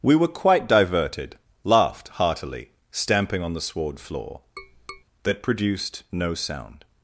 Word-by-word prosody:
We 145 - +7
were 170 +2 +5
quite 185 +2 +3
diverted, 90 -5 +2 0.3
laughed - - +4
heartily, - - -2 0.2
stamping 100 -3 0
on 85 0 -5
the 80 - -6
sward 75 -3 -5
floor, - - -10 0.8
that 100 0 -1
produced 100 -4 -2
no 85 -3 -3
sound. 75 -5 -7
100 Hz, 130 wpm, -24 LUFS, 85-110 Hz, 0.8 s, We